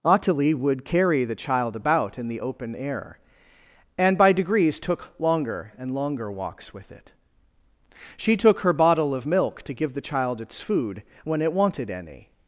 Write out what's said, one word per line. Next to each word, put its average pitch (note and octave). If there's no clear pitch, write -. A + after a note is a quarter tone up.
Ottilie D#3
would C3+
carry E3+
the A2+
child B2
about A#2+
in A#2+
the A#2
open A#2
air, B2+
and F#3
by G3
degrees F3+
took -
longer B2+
and B2+
longer C3+
walks F#2+
with G2
it. -
She A3
took G#3+
her F3+
bottle D#3
of B2+
milk D3+
to C#3+
give C3
the C3+
child B2+
its -
food A#2
when D#3
it D#3+
wanted F3
any. D#2+